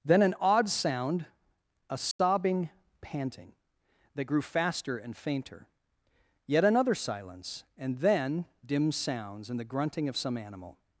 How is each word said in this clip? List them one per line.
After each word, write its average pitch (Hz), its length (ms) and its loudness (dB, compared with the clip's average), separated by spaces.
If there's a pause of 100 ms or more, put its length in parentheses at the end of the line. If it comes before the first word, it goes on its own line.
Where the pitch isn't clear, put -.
Then 170 180 8
an 190 180 4
odd 208 300 4
sound, 151 560 0 (640)
a 135 80 -4
sobbing 185 720 0 (320)
panting, - 520 -6 (640)
that 139 100 -4
grew 143 160 0
faster 165 560 -2
and 110 180 -10
fainter. 135 520 -6 (800)
Yet 156 180 4
another 233 300 4
silence, 92 680 -8 (140)
and 131 220 -4
then 160 460 2 (200)
dim 143 260 2
sounds 107 580 -6
and 123 100 -4
the 117 60 -6
grunting 143 440 -2
of 127 80 -6
some 123 200 -4
animal. 101 440 -12 (180)